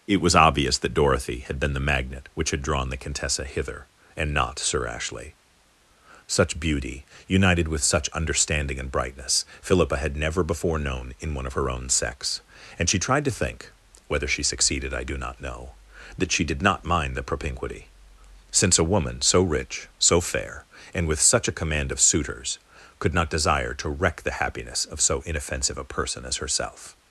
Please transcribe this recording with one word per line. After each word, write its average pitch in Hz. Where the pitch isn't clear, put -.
It 95
was 85
obvious 71
that -
Dorothy 65
had 67
been 69
the 67
magnet 65
which 80
had 73
drawn 69
the 64
Contessa 71
hither, 71
and 76
not 65
Sir 64
Ashley. 58
Such -
beauty, 67
united 90
with 76
such -
understanding 73
and 65
brightness, 67
Philippa 80
had 71
never 80
before 80
known 64
in 78
one 65
of 64
her 67
own 62
sex, -
and 95
she 104
tried 139
to 139
think -
(whether 71
she 67
succeeded 67
I 64
do 65
not 62
know) 60
that 87
she -
did 71
not 98
mind 78
the 65
propinquity; -
since -
a 82
woman 65
so 90
rich, 71
so -
fair, -
and 87
with 78
such -
a -
command 76
of -
suitors, -
could 87
not 85
desire 71
to 78
wreck 76
the -
happiness -
of -
so 69
inoffensive 71
a 67
person -
as 67
herself. -